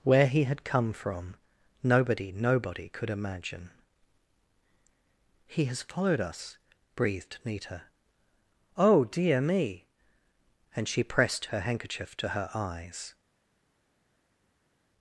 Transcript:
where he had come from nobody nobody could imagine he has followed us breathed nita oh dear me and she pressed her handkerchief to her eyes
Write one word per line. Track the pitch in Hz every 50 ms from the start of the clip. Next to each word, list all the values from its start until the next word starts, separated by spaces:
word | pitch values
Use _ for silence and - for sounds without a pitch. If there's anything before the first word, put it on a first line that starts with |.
| _
where | 135 131 135 143
he | 131 127 156 143
had | 123 143 - _
come | - - 127 117 113 104
from | - - 107 95 87 87 90 98 _ _ _ _ _ _ _ _ _ -
nobody | 127 123 127 127 120 113 - 98 95
nobody | 92 98 117 120 131 127 110 95 87 - 85 -
could | - - - 107
imagine | 104 101 104 98 95 90 85 - - 90 87 90 _ _ _ _ _ _ _ _ _ _ _ _ _ _ _ _ _ _ _ _ _ _ _ _ _ _ _ _ _ _ _ _ _ _ _
he | _ - 165 147
has | 123 127 - -
followed | - - 175 190 196 165 123
us | 95 85 - - - - - _ _ _ _ _ _ _ _
breathed | - 120 107 98 92 - _ - - _
nita | 117 107 98 - - 92 85 - _ _ _ _ _ _ _ _ _ _ _ _ _ _ _ _ _ _
oh | - 180 214 214 156 123
dear | 107 - 170 180 175 139 127
me | 135 156 185 196 156 104 92 90 _ _ _ _ _ _ _ _ _ _ _ _ _ _ _ _ _ _ -
and | 120 110
she | - - - 117
pressed | - - - 123 110 - - - -
her | - 107
handkerchief | 90 120 120 110 - - - - 98 - -
to | - -
her | 101 - 101 95 - -
eyes | 110 104 92 85 85 87 90 - - - - - _ _ _ _ _ _ _ _ _ _ _ _ _ _ _ _ _ _ _ _ _ _ _ _ _ _ _ _ _ _ _ _ _ _ _ _ _